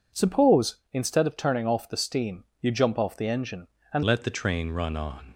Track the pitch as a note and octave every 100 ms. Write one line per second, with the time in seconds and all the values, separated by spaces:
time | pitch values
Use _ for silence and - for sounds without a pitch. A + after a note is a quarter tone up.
0 | _ - F#3+ - C#4 D#3+ A2+ - _ C3+
1 | A#2+ D#3+ D#3 - D3 B2 A2+ A#2 - G#2+
2 | - C#3 A2+ F2+ _ _ B2 A#2 B2 A2
3 | G2+ - A2 B2 B2 F2+ - _ _ D3
4 | G2 A#2+ - - G2+ E2+ D#2+ E2+ E2 D#2
5 | D2+ C#2 C#2